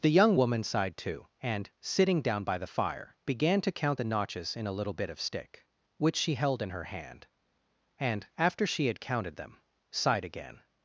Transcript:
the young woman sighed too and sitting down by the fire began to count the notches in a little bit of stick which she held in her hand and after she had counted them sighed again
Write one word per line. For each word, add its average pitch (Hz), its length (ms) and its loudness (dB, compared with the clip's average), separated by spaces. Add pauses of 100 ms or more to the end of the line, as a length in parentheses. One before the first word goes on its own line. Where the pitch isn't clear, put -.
the 156 80 4
young 185 300 8
woman 120 260 4
sighed 98 340 -2
too 80 300 -6 (160)
and 107 280 -4 (100)
sitting 185 420 2
down 104 220 0
by 92 120 0
the 90 120 -6
fire - 560 -4
began 151 380 2
to 185 100 0
count 147 260 0
the 120 80 -4
notches 104 520 -2
in 110 120 -4
a 98 60 -2
little 101 180 -2
bit 87 180 -4
of 78 100 -10
stick - 460 -8 (300)
which 156 220 2
she - 160 0
held 127 280 0
in 98 80 -4
her 90 140 -6
hand 76 440 -12 (720)
and 113 280 -2 (120)
after 175 280 2
she 147 220 0
had 107 120 -2
counted 95 360 -4
them 73 240 -12 (300)
sighed 107 360 0
again 73 340 -12 (240)